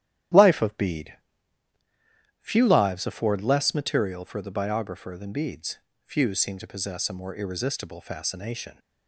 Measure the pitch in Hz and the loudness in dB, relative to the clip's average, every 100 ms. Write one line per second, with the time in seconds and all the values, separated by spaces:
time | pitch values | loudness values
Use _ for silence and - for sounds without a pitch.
0 | _ _ _ 175 208 - 104 - 98 80 | _ _ _ 10 10 6 0 0 -2 -2
1 | 76 - _ _ _ _ _ _ _ _ | -8 -18 _ _ _ _ _ _ _ _
2 | _ _ _ _ - 220 247 143 101 92 | _ _ _ _ 0 4 6 6 4 -2
3 | - - 110 101 107 143 - 151 - 139 | -8 -2 -2 0 0 0 0 -4 -2 -2
4 | 101 90 90 104 98 101 101 107 101 87 | -2 -6 -8 -10 -6 -4 -2 -4 -6 -10
5 | 92 90 101 120 151 78 - - _ _ | -12 -10 -8 -6 -6 -8 -12 -14 _ _
6 | _ 156 123 95 - 95 - 98 98 90 | _ -2 0 0 -4 -4 -10 -8 -8 -6
7 | - 92 92 95 98 90 127 - 85 82 | -6 -6 -8 -6 -6 -4 -4 -4 -10 -12
8 | - 80 - 90 107 117 - - _ _ | -10 -8 -8 -8 -8 -8 -10 -16 _ _